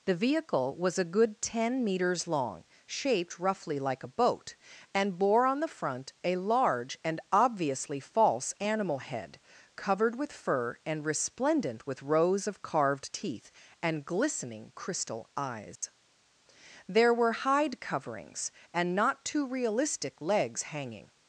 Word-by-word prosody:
The 190 - +3
vehicle 235 - +1
was 180 0 0
a 190 - +2
good 215 +5 +2
ten 230 +3 0
meters 180 -4 +1
long, 155 -3 -2 0.2
shaped 180 -11 0
roughly 190 -4 -1
like 135 -2 -2
a 125 - -12
boat, 240 0 +1 0.4
and 195 -2 +1
bore 210 +5 +6
on 265 +2 +3
the 325 - 0
front 135 - -6
a 180 +1 +1
large 190 - +2
and 160 0 -2
obviously 165 - +3
false 135 - +3
animal 205 -7 0
head - - -9 0.4
covered 220 +4 +1
with 295 +1 -4
fur 120 -2 -2
and 155 -1 -3
resplendent 235 - 0
with 135 -1 -7
rows 165 +8 +3
of 210 - -6
carved 140 -3 +1
teeth - - -7 0.3
and 160 -4 -1
glistening 130 - -2
crystal - - -5
eyes. - - -6 1.0
There 230 +5 +7
were 235 0 +2
hide 275 0 +3
coverings - - -5 0.2
and 175 +1 +1
not 270 +6 +2
too 295 -2 0
realistic 250 - -1
legs 155 - +1
hanging 130 -9 -9
190 Hz, 140 wpm, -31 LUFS, 150-235 Hz, 1.0 s, There